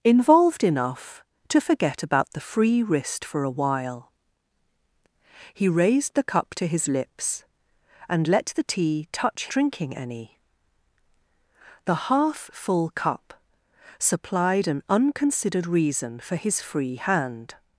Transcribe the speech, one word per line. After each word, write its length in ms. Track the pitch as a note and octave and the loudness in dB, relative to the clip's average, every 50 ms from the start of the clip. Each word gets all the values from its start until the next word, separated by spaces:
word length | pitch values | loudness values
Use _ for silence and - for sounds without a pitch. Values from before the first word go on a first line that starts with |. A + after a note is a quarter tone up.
| _ | _
Involved 600 | A#3 A#3+ B3 B3 - D#4 E4 F4 E4+ D#4+ - - | 6 6 6 8 8 8 8 8 6 4 2 2
enough 600 | F#3 D3+ C3+ B2 B2+ B2+ - - - - - _ _ _ _ _ _ | 2 2 2 0 -2 -4 -8 -14 -18 -20 -20 _ _ _ _ _ _
to 100 | - D4+ | 2 2
forget 420 | - - D#4+ - F3 C#3+ C3+ - | 4 4 0 2 2 -2 -2 -4
about 300 | - D#3 - C3+ - _ | -4 0 2 2 2 _
the 80 | - D3+ | -6 -14
free 420 | - - - A3+ A3 A3+ A#3+ A#3+ | -12 -4 0 2 2 4 2 2
wrist 400 | A#3 G#3+ D#3+ C#3+ - - - - | 2 2 0 0 0 -4 -10 -10
for 220 | - - - D3+ C#3 | -10 -6 -4 -4 -4
a 60 | C3+ | -4
while. 600 | B2+ C#3 C#3+ C#3 C3+ C3 B2+ B2+ B2 A#2+ - _ _ _ _ _ _ _ _ _ _ _ _ _ _ _ _ _ _ _ _ _ _ _ _ _ - - - - | -2 -2 0 0 0 -2 -4 -6 -10 -10 -16 _ _ _ _ _ _ _ _ _ _ _ _ _ _ _ _ _ _ _ _ _ _ _ _ _ -20 -20 -20 -20
He 160 | _ - G3+ F#3 | _ 0 0 2
raised 460 | E3 E3+ E3+ G3+ B3 C#4 C#4 - _ | 4 4 4 4 4 2 0 0 _
the 80 | C#4+ | -2
cup 320 | C4+ - - E3+ - _ - | -2 2 0 0 -2 _ -8
to 120 | - F#3+ | -6 -4
his 220 | E3 D#3+ E3 - D3 | -2 -2 -2 -2 0
lips 560 | C3+ C3 B2+ _ _ - - - - - _ _ _ _ _ _ _ _ _ _ _ _ - - | -2 -2 -4 _ _ -8 -8 -8 -8 -8 _ _ _ _ _ _ _ _ _ _ _ _ -6 -2
and 180 | F3+ E3 D#3+ | -2 0 2
let 280 | D#3 F#3 - - - - | 2 2 0 0 -2 -6
the 80 | - - | -6 -6
tea 440 | - - G3 E3+ D#3 D#3 D3+ D#3 _ | -4 -2 -2 0 0 -2 -4 -6 _
touch 360 | - - - A3+ _ - - | -6 -4 -4 -4 _ -6 -12
drinking 500 | - - C4+ C#4+ C#4+ - - E3+ C3 C3+ | -4 0 0 0 0 0 -4 -8 -8 -6
any. 440 | C3+ B2+ B2 A#2+ A#2 A2+ - _ _ _ _ _ _ _ _ _ _ _ _ _ _ _ _ _ _ _ _ _ _ _ _ _ _ - - - _ _ | -10 -10 -10 -10 -12 -14 -16 _ _ _ _ _ _ _ _ _ _ _ _ _ _ _ _ _ _ _ _ _ _ _ _ _ _ -20 -20 -20 _ _
The 260 | - E3+ - - - | -2 -2 -2 0 0
half 400 | B3+ C#4 G3+ D#4 - - - - | 2 2 2 0 -2 -6 -14 -18
full 380 | - - - - F#3+ E3+ E3 D#3+ _ | -18 -10 -4 -2 -2 0 -2 -2 _
cup 380 | - - D#3+ B2+ - _ _ - _ _ _ _ _ _ _ _ _ _ - - _ | -4 -2 -2 -4 -4 _ _ -20 _ _ _ _ _ _ _ _ _ _ -20 -10 _
supplied 680 | - - - - - - G3+ F3+ F3 F3+ F#3+ G3 F#3+ | -2 0 0 -2 -4 -4 -2 0 0 2 2 0 0
an 160 | E3+ C#3+ C#3 - - | -2 -4 -4 -2 0
unconsidered 760 | G3 G#3+ C4 C#4+ - - C#4+ C#4+ - - - G3+ - F#3 F3 E3+ | 2 4 4 2 2 0 0 0 0 0 -4 -2 -2 -2 -2 0
reason 500 | F3 E3+ D#3+ D3 C#3 - C#3 A#2 A#2 A#2+ | 0 2 2 2 -2 -4 -6 -8 -10 -14
for 160 | - - F3+ | -8 -8 -8
his 260 | D#3+ - G#3+ G3+ - | -4 -2 -4 -4 -4
free 360 | - - - D3+ C3+ B2+ B2+ | -6 -6 -4 -4 -4 -4 -6
hand. 580 | A#2+ - - F#3+ E3 C#3 B2+ A#2 A2+ A2+ - - _ _ _ _ | -6 -2 0 0 0 0 -4 -8 -12 -14 -18 -20 _ _ _ _